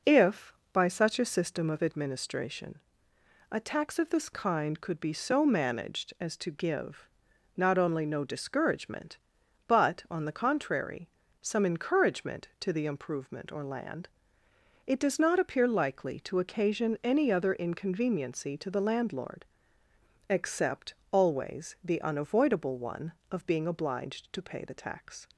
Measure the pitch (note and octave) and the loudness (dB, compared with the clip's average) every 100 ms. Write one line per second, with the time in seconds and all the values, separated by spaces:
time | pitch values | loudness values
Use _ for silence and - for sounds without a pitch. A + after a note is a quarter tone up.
0 | - D4 F#3 - - _ _ F#3+ F3+ - | 8 8 8 4 -16 _ _ 2 2 4
1 | A3 - A#3+ - E3+ - D#3+ D#3 D#3+ D3+ | 2 4 0 0 -2 -2 -2 0 0 0
2 | C#3+ C3 - C3 C#3+ - - - _ _ | -4 -4 -6 -6 -6 -8 -12 -14 _ _
3 | _ _ _ _ _ A3 - D4+ D4+ - | _ _ _ _ _ -6 -2 -2 -2 -2
4 | D#4+ D#4+ - - G3+ D#3+ D3+ D#3 - D#3+ | 0 0 -2 -4 -2 0 -2 -4 -6 -4
5 | D#3+ D#3 - C4 D4+ G3+ B2+ A#2 - - | -4 -6 0 4 4 4 2 -2 -6 -8
6 | - - E3+ - - D3 E3+ D3 - - | -12 -8 -8 -6 -10 -4 -2 -2 -6 -14
7 | - _ _ _ _ - F#3 F#3 F3 D#3+ | -20 _ _ _ _ 0 2 4 4 2
8 | D3+ D3+ C#3+ - - C#4 D#4 - - - | 0 -2 -2 -6 -4 0 0 0 -6 -12
9 | - - _ _ _ _ - A#3 C#3+ E3+ | -12 -20 _ _ _ _ 4 6 6 2
10 | - E3 D3+ - A#3+ D4 - C#3+ - - | -8 -6 -6 -2 0 0 0 -4 -2 -10
11 | E3+ _ _ _ - A3 F#3+ E3+ - F#4+ | -16 _ _ _ -4 2 2 0 2 4
12 | C#4 - - - - _ - D#3+ D3+ C#3+ | 4 2 -8 -10 -12 _ -4 -2 -2 -4
13 | - D3 C3+ B2+ - D3+ C#3 C3+ - D#3+ | -6 -6 -6 -12 -10 -10 -8 -8 -8 -10
14 | F3+ _ _ _ _ _ _ _ - C4 | -12 _ _ _ _ _ _ _ -4 0
15 | C#4+ - D#4+ F4+ F4+ C4 B3 G#3 C#3 - | 0 4 4 4 2 2 4 4 0 -2
16 | C3+ - - F#3 F3+ - G#3 G#3 A3+ A3 | -8 -8 -2 -2 0 0 0 2 0 0
17 | A#3 C#4+ C#4+ F3+ F#3+ - F3 E3+ G3 F#3 | 2 2 4 4 2 0 -2 -2 -2 0
18 | B3 F#3+ B2+ - C#3+ C#3+ G3 G3 G3+ A#3 | 0 0 -2 -6 -8 -6 -4 -2 0 0
19 | A#3+ C3 - - - _ _ _ _ _ | -2 -4 -8 -12 -20 _ _ _ _ _
20 | _ _ - F#3 - - D3 C3+ - - | _ _ -2 -2 -2 -2 -2 -2 -12 -18
21 | _ G3 F3+ C3+ - C3+ - - E3+ E3 | _ 4 4 2 -4 -10 -12 -12 -4 -2
22 | D#3 D3 D3 G#3+ C#4+ G3 C#3 B2+ A#2+ - | 0 -2 2 4 4 2 -2 -4 -6 -6
23 | D#3+ - _ F#3 - D#3+ D#3+ E3 D#3 B2 | -10 -12 _ -8 0 0 0 -2 -4 -4
24 | C3+ - - - - - - - - - | -8 -12 -12 -12 -10 -12 -10 -10 -8 -8
25 | - - - | -10 -18 -18